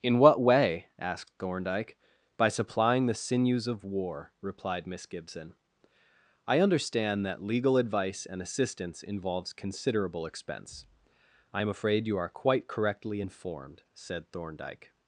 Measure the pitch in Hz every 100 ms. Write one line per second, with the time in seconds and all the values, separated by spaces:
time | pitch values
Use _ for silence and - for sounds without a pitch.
0 | 127 120 147 123 123 127 117 85 - _
1 | 90 85 - _ 95 92 92 95 113 _
2 | _ _ _ - 110 - 110 - 113 127
3 | 127 110 - 123 127 123 117 110 98 98
4 | 92 73 - _ 98 - 98 90 85 90
5 | - 90 82 82 80 - _ _ _ _
6 | _ _ _ _ - 139 196 165 - 117
7 | 107 101 98 90 101 120 131 131 120 101
8 | 95 95 - 92 90 - 123 - 87 80
9 | - 101 92 90 87 - 98 92 - 110
10 | 92 85 80 - - 50 50 - - _
11 | _ _ _ _ _ 101 107 98 107 107
12 | 110 98 87 - 135 131 - - 104 98
13 | 110 104 98 - 95 78 67 78 _ -
14 | - 87 76 90 82 78 67 - - _